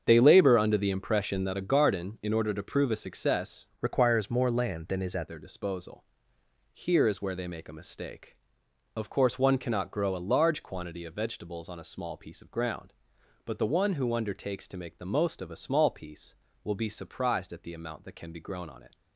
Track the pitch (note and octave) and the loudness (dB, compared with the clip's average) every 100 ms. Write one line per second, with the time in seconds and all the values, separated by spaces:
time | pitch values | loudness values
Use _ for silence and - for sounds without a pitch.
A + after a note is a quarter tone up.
0 | - A#2 C3 F#3 D3 A#2 G#2+ G#2 G2 F#2+ | 8 8 10 10 8 6 6 2 2 -2
1 | - G#2+ G2 F#2+ F#2+ F#2+ G2 C#3 D3 F2+ | 0 0 0 -2 0 -2 0 4 4 2
2 | F2+ A2 G#2+ A2 G#2+ G#2 G2 C#3 C#3 A2 | -4 -6 0 0 2 -2 -2 0 2 0
3 | F#2+ - D3 G#2+ F#2+ - - _ A#2+ - | -4 -4 -2 -2 -4 -12 -20 _ -2 2
4 | A#2+ A2+ G#2 A#2+ B2+ A#2+ A#2+ E2 E2 F#2+ | 4 4 2 0 2 0 -2 -4 -4 -2
5 | F#2 F2+ E2 E2 D#2 - G2+ F#2 - - | -2 -4 -6 -10 -14 -8 -6 -6 -8 -18
6 | _ _ _ _ _ _ _ - - E3+ | _ _ _ _ _ _ _ -10 0 4
7 | A#2 G2 G2 F#2 F2+ E2+ - D#2+ - - | 4 2 -4 -4 -6 -6 -10 -14 -14 -10
8 | E2+ A1+ - _ _ _ _ _ _ - | -10 -10 -20 _ _ _ _ _ _ -8
9 | G#2+ - B2+ - C3+ C3 - A2 E2+ G#2+ | -4 2 2 4 2 2 0 -2 -2 -2
10 | G2+ F#2 F#2 C3 E3 D#3 - F#2 F2 E2+ | -2 -2 0 2 2 0 -8 -6 -6 -8
11 | E2 F2 A2+ - E2+ E2+ E2+ E2+ E2 - | -8 -4 -6 -6 -10 -10 -8 -10 -10 -8
12 | E2+ D#2 E2 - - A#2 A#2+ E2+ - _ | -8 -8 -12 -16 -8 -2 -2 -4 -12 _
13 | _ _ _ _ - G#2 A2 D#3+ G3+ D#3 | _ _ _ _ -8 -2 0 2 0 0
14 | B2 A#2 G#2+ F#2+ G#2 G2 - F#2 F2 _ | 0 0 -2 -4 -6 -8 -8 -8 -10 _
15 | F2+ B2+ E3 - E2+ E2 - C#3 D3+ - | -4 0 0 -4 -10 -10 -2 2 0 -2
16 | D2+ D2+ - - _ _ G#2+ G2+ A2+ - | -14 -14 -18 -20 _ _ -6 -4 -4 -6
17 | F#2 - B2+ G#2+ F#2 E2+ F2 E2 E2 D#2 | -12 -4 -2 -2 -4 -12 -10 -8 -10 -10
18 | - - E2+ E2 D#2 F2+ E2 B1 A#1+ _ | -14 -14 -12 -10 -8 -8 -8 -12 -20 _
19 | _ | _